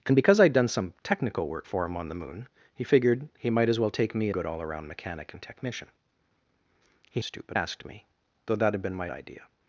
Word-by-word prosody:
And 135 Hz, -, +5 dB
because 195 Hz, +10 st, +7 dB
I'd 180 Hz, -8 st, +9 dB
done 130 Hz, -2 st, +5 dB
some 90 Hz, -6 st, -3 dB
technical -, -, -1 dB
work -, -, -8 dB
for 90 Hz, -2 st, -2 dB
him 85 Hz, 0 st, -6 dB
on 85 Hz, -3 st, -7 dB
the 80 Hz, -, -9 dB
Moon, 100 Hz, +8 st, -11 dB, 0.3 s
he 125 Hz, -, -7 dB
figured 125 Hz, +1 st, +4 dB
he 120 Hz, -, -2 dB
might 115 Hz, 0 st, +4 dB
as 115 Hz, 0 st, +3 dB
well 110 Hz, -2 st, +2 dB
take 115 Hz, +1 st, -1 dB
me 110 Hz, -2 st, 0 dB
good 95 Hz, -2 st, -2 dB
all 80 Hz, 0 st, -6 dB
around 80 Hz, -1 st, -8 dB
mechanic 75 Hz, -, -10 dB
and -, -, -17 dB
technician. -, -, -9 dB, 1.2 s
He -, -, -3 dB
stupid -, -, -6 dB
asked -, -, -3 dB
me, -, -, -17 dB, 0.4 s
though 110 Hz, -, +1 dB
that 105 Hz, -1 st, +2 dB
had 100 Hz, -, -3 dB
been 95 Hz, -, -4 dB
my 90 Hz, -1 st, -6 dB
idea. -, -, -12 dB
110 Hz, 225 wpm, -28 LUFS, 90-120 Hz, 1.2 s, I'd